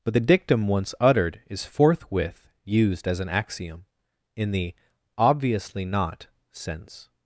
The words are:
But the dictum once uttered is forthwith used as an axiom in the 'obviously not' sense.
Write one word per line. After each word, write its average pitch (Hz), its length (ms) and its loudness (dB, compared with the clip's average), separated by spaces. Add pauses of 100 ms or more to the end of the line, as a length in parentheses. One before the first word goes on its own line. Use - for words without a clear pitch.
But 110 120 -4
the 117 80 4
dictum 117 480 2
once 98 320 -2
uttered 117 460 2
is - 180 -12
forthwith - 840 0 (160)
used 101 440 0
as 92 120 -4
an 90 80 -6
axiom 87 580 -6 (500)
in 104 160 -4
the 87 220 -4 (420)
'obviously 117 680 0
not' 92 440 -4 (220)
sense. - 580 -14 (160)